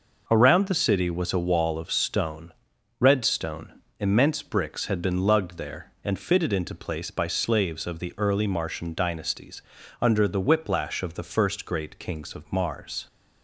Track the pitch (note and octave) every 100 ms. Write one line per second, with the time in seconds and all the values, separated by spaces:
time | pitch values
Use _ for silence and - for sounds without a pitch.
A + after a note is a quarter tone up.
0 | _ _ _ A2 B2+ F3 G3 F3+ - F#2+
1 | F2 E2+ F2+ F#2 F2 F2 E2 D#2+ E2 -
2 | - G#2 E2 D#2 E2+ _ _ _ _ _
3 | B2+ C#3 A2+ - E2 D#2 - - _ _
4 | G2 G#2 C#3+ D3 - G#2 D#2 - - F#2
5 | F2+ F2+ G2 G#2+ F2 E2+ D2 D2+ - _
6 | G2+ G2 - F3+ D3+ G2 F2 F2+ - D#2+
7 | - - E2+ - - A2 F#2 D#2 F2 E2
8 | F2 - G#2 G2+ G#2+ F2+ E2 - E2+ E2
9 | F2+ E2 - - - - _ - - -
10 | A#2+ G#2+ G2+ F#2+ G2+ D#3+ B2+ F2 D2+ -
11 | F2 D#2 E2+ - G2 - - E2+ D#2 -
12 | - D#2+ D2+ - D#2+ F#2+ F2 A#1 - -
13 | - _ _ _